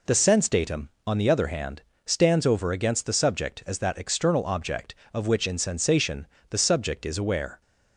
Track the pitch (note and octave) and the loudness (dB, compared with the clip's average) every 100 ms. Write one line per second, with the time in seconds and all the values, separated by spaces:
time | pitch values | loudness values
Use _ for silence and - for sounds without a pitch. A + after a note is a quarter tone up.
0 | - A#2+ - G#3+ - F#2 D#2+ D2+ D2 _ | 0 2 6 4 4 0 0 -6 -8 _
1 | - G#2+ G#2+ D3 D2+ E2 C#2 C#2+ _ _ | -2 2 4 2 2 -4 -8 -10 _ _
2 | - - E3 E3+ C#3+ G#2+ F2+ F#2+ A2 A2+ | -8 2 4 4 4 2 0 -2 -2 -2
3 | - G#2 C#3+ F2 C2+ - - F#2+ F#2+ F2 | -2 0 0 0 -6 -8 -10 -4 -4 -4
4 | - - E3 D#3 F#2 F#2 - B1+ - - | -6 -2 2 0 0 -4 -4 -6 -8 -20
5 | _ A#2 G#2+ A2 F#2 F2+ - F2 - D#3+ | _ -6 0 0 0 -4 -4 -2 2 2
6 | - C#2 - _ _ A2 - E3 G2+ C#2+ | 0 -6 -12 _ _ -2 2 2 0 -6
7 | D2+ E2+ G#2 F2 C2+ - _ _ _ | -4 -4 0 -2 -2 -12 _ _ _